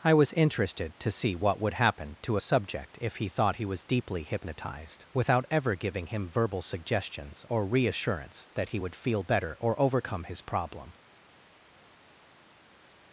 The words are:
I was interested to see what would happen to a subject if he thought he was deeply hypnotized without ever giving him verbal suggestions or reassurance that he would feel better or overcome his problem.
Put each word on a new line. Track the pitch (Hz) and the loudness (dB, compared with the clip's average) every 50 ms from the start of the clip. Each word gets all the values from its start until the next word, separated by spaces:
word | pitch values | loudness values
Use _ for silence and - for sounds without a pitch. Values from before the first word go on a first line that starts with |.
| - | 6
I | 160 160 | 8 8
was | 151 147 - - | 8 6 6 6
interested | 165 160 147 - - 104 92 - - 90 78 - - | 4 4 4 4 2 0 0 0 -4 -6 -6 -6 -2
to | - 113 | -2 0
see | - - - 113 90 | 0 2 2 0 0
what | 82 101 101 95 - | 4 2 2 2 4
would | 107 104 98 | 0 -2 2
happen | - 123 110 - - 78 73 78 - - | 4 4 4 4 2 -10 -10 -10 -8 -2
to | - 110 | 0 0
a | 98 | 0
subject | - - 147 123 101 - - - - - - - | 2 4 2 2 2 0 -8 -8 -8 -10 -10 -6
if | 123 110 - | -6 -6 -4
he | - 110 | -4 -6
thought | 92 - - 110 101 95 | -4 0 2 2 2 2
he | - 110 | 0 -4
was | 98 95 90 | -4 -4 -6
deeply | - - 131 123 - - 98 85 | -2 0 0 0 0 -2 -6 -6
hypnotized | 76 - 113 - - 90 76 - - - 67 73 80 - - - - - | -4 -4 -6 -6 -4 -8 -10 -8 -8 -8 -10 -10 -8 -10 -10 -10 -10 -4
without | - 131 117 - 127 123 127 - | -2 0 4 4 4 2 2 2
ever | 160 156 131 127 101 | -2 0 2 0 -2
giving | 85 107 98 - 120 - | 0 -2 -2 -2 -4 -6
him | - 113 107 98 87 | -4 -4 -4 -4 -2
verbal | 85 117 117 107 98 92 | 0 0 0 2 0 -4
suggestions | 85 - - 87 82 - 117 101 - - - - 73 71 - - - - | -4 -4 -6 -6 -2 0 0 0 0 -4 -10 -10 -12 -12 -12 -14 -6 -2
or | 117 110 101 | -2 0 0
reassurance | 95 117 131 127 107 92 - - 131 98 78 67 - - - - - - | 2 2 2 2 2 0 0 -2 -2 -2 -2 -4 -8 -10 -10 -10 -6 -6
that | 127 110 - | -6 -4 -4
he | - | -4
would | 101 92 90 - | -4 -4 -6 -8
feel | - - 127 113 101 | -4 -2 0 0 0
better | 92 - 120 101 87 82 76 - | 2 2 0 0 0 -2 -6 -2
or | - 117 110 - | 0 0 2 2
overcome | 139 135 127 127 - - 107 87 85 | 2 2 2 0 0 -2 -6 -6 -6
his | - 90 - | -8 -10 -10
problem. | - - - 95 85 78 - 82 - 78 - - - - - - - - - - - - - - - - - - - - - - - - - - - - - - - - - - - - - - - - - - - - | -8 -4 -4 -4 -4 -4 -10 -14 -14 -16 -18 -20 -20 -20 -20 -20 -20 -20 -20 -20 -20 -20 -20 -20 -20 -20 -20 -20 -20 -20 -20 -20 -20 -20 -20 -20 -20 -20 -20 -20 -20 -20 -20 -20 -20 -20 -20 -20 -20 -20 -20 -20 -20 -20